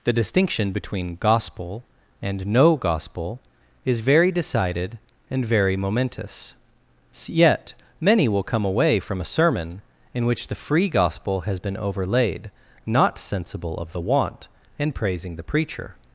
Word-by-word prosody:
The 120 - +2
distinction 115 - +1
between 90 -3 -5
Gospel 110 -2 0 0.4
and 95 -1 -4
no 135 +10 +6
Gospel 85 - -4 0.5
is 125 -3 +1
very 155 +9 +6
decided 95 - -1 0.3
and 130 -1 -1
very 100 -4 +3
momentous; 110 +2 -3 0.7
yet - - +4 0.3
many 200 - +5
will 100 -3 +1
come 110 0 -1
away 100 +2 +3
from 95 0 -5
a - - -5
sermon 95 - +1 0.3
in 120 -1 -1
which 120 0 0
the - - -5
free 170 +7 +1
gospel 95 - 0
has 95 0 -3
been 95 +1 -5
overlaid, 100 +1 -1 0.4
not - - +3
sensible 85 -3 -5
of 85 -1 -8
the 90 - -5
want, 125 - -1 0.3
and 145 0 -2
praising 90 -4 -3
the 80 - -10
preacher. 150 - -3
105 Hz, 140 wpm, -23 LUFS, 95-130 Hz, 0.7 s, no